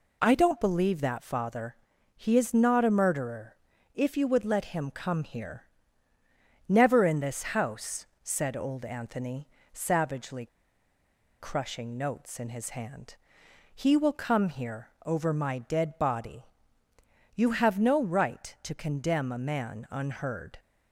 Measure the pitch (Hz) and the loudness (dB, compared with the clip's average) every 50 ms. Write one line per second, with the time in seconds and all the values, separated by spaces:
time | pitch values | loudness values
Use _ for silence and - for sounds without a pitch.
0 | _ _ _ _ - 214 262 262 349 349 311 - - 196 180 170 185 196 190 151 | _ _ _ _ 4 4 6 6 6 4 4 2 0 0 2 2 2 2 2 2
1 | 139 127 123 117 - - - 123 117 117 - 120 113 117 - _ _ _ _ _ | 0 -2 -2 -4 -6 -4 -4 -2 -2 -4 -6 -6 -8 -8 -10 _ _ _ _ _
2 | _ _ _ _ - 220 226 247 240 - - 226 233 240 247 240 233 226 208 202 | _ _ _ _ 0 4 4 4 4 4 4 4 4 6 4 4 4 4 4 4
3 | 196 202 175 139 127 120 117 110 107 - _ _ _ _ _ _ _ _ _ - | 4 4 2 0 -4 -6 -8 -10 -14 -18 _ _ _ _ _ _ _ _ _ 0
4 | 277 285 - 285 277 254 262 247 202 214 214 202 190 - - 165 143 139 - - | 0 0 2 0 0 2 2 0 2 2 -2 -2 -2 -4 -6 -4 -4 -6 -8 -6
5 | - 180 175 160 147 - - 120 110 85 147 - _ _ _ _ _ _ _ _ | -4 -2 -2 -2 -4 -6 -8 -10 -8 -8 -12 -14 _ _ _ _ _ _ _ _
6 | _ _ _ _ _ _ _ _ _ _ _ _ _ - 185 220 247 247 254 247 | _ _ _ _ _ _ _ _ _ _ _ _ _ 2 6 6 6 8 6 6
7 | 196 165 156 147 139 139 - - - - - 220 180 117 107 - - - - - | 6 4 2 0 -2 -4 -6 -6 -8 -4 -2 -2 -2 -2 -4 -8 -10 -10 -10 -12
8 | - _ _ _ _ - - - 156 135 123 120 - 135 135 127 120 113 123 120 | -12 _ _ _ _ -8 -4 -2 -2 -2 -2 -4 -6 -6 -6 -8 -8 -10 -8 -8
9 | 117 - - 131 127 123 127 135 147 _ _ _ _ _ - - - - 180 165 | -10 -8 -8 -8 -6 -6 -6 -8 -10 _ _ _ _ _ -14 -10 -2 2 2 2
10 | 156 139 139 127 - - 135 127 117 _ _ _ _ _ _ _ _ _ _ _ | 2 0 -4 -10 -8 -10 -10 -12 -12 _ _ _ _ _ _ _ _ _ _ _
11 | _ _ _ _ _ _ _ _ - - - 147 127 - - - 117 117 120 123 | _ _ _ _ _ _ _ _ -14 -4 -4 -4 -4 -4 -8 -10 -8 -8 -6 -4
12 | 139 143 120 - _ - - - 120 117 117 120 113 - - 127 113 113 139 - | -4 -4 -4 -6 _ -14 -10 -10 -10 -8 -8 -8 -10 -8 -8 -8 -10 -10 -12 -16
13 | 117 - - _ _ _ _ _ - - - - _ _ - - - 269 285 302 | -18 -20 -20 _ _ _ _ _ -20 -20 -20 -20 _ _ -18 0 4 4 4 6
14 | 294 294 277 - - - 233 208 202 180 143 131 123 117 110 113 - _ _ _ | 4 2 0 0 0 2 2 4 4 0 -2 -6 -8 -8 -8 -10 -14 _ _ _
15 | - 156 165 160 151 165 151 151 147 139 131 127 117 _ 156 160 165 156 143 _ | -4 -2 -2 0 0 0 0 0 -2 -2 -4 -6 -4 _ 0 0 0 -2 0 _
16 | 156 135 120 113 120 110 - 117 - _ _ _ _ _ _ _ _ _ _ _ | 0 0 0 -2 -6 -10 -16 -18 -20 _ _ _ _ _ _ _ _ _ _ _
17 | _ _ _ _ _ _ _ - 226 247 226 226 240 220 190 196 214 247 277 302 | _ _ _ _ _ _ _ 0 2 2 2 4 2 2 4 4 4 4 4 4
18 | 262 175 165 196 180 120 - - - - - _ - - 156 - - 156 147 139 | 2 2 2 2 2 2 -2 -10 -18 -20 -20 _ -10 -10 -10 -6 -4 -4 -4 -2
19 | 127 160 165 151 135 127 123 123 127 143 151 143 120 113 - 110 123 - - 139 | 0 0 0 0 0 -2 -4 -4 -4 -4 -4 -4 -4 -6 -10 -12 -12 -10 -8 -6
20 | 139 139 131 - - 135 117 90 71 - - - _ _ _ _ _ _ | -4 -6 -6 -6 -6 -6 -6 -8 -12 -14 -18 -20 _ _ _ _ _ _